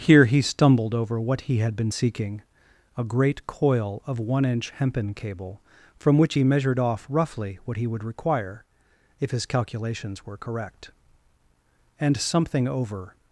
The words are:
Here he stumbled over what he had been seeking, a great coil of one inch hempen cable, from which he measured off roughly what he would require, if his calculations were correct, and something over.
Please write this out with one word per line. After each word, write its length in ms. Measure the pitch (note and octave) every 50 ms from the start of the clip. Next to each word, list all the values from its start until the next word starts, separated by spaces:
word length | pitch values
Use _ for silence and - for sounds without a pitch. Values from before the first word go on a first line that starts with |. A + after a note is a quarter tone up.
Here 240 | - - D#3 D3 C3+
he 160 | A2 B2+ C#3+
stumbled 540 | B2+ - - - D3+ C#3 C3 A2+ A2 A2 A2+
over 260 | A#2 A2+ G#2 A#2 A2+
what 200 | A2+ A#2+ C3 B2+
he 180 | - - C3 A2
had 160 | A2 A#2 A2
been 160 | G#2 A2+ A2
seeking, 520 | - - C3 A#2+ - - A2 G2+ G#2 G#2 - _ _ _ _ _ _ _ _ _ _
a 60 | - A#2+
great 420 | A2 A2 B2 C3+ C#3 C#3+ - _
coil 540 | - - - D3+ C#3+ C3 A#2+ G#2+ G2+ G2 A2 _
of 100 | - C3
one 280 | A2+ G#2+ A2+ C3 C#3 C#3
inch 260 | B2+ B2 A#2+ A2+ -
hempen 420 | - - C#3 C3 - B2+ G#2 G2+ G2+
cable, 480 | - - G#2+ G2 F2+ F#2+ F#2 G2+ - _ _ _ - - _ _
from 200 | _ - D3+ C#3+
which 180 | D3+ E3 D#3 -
he 100 | C#3+ C3+
measured 340 | C3 C#3 C#3+ C3 C3+ B2+
off 300 | B2+ B2 A#2+ A2+ G#2 - -
roughly 480 | C3+ D#3 E3 - - B2 G#2+ G2 F#2+ F2+ -
what 120 | - A#2
he 100 | G#2+ A#2
would 160 | A#2 A2+ A2 G#2+
require, 600 | A2+ A2+ - - E3 D3+ B2 G2+ F#2 G2+ A2+ - _ _ _ _ _ _ _ _ _ _ _
if 120 | C#3+ B2+
his 160 | - A#2 -
calculations 760 | _ - B2+ A2+ - - A2 A2 A#2 A2+ - - G#2 G2 - -
were 140 | - G2+
correct, 540 | G2+ - A#2+ A2+ A#2 G#2+ F#2 _ _ - - _ _ _ _ _ _ _ _ _ _ _ _ _ _ _ _ _ _ _ _ _ _
and 160 | D3+ C#3+ C#3+
something 520 | A#2 - - - E3+ E3 - - C#3 B2
over. 480 | C3 C#3 C3 B2+ G2+ G#2 F#2+ F#2 - _ _ _ _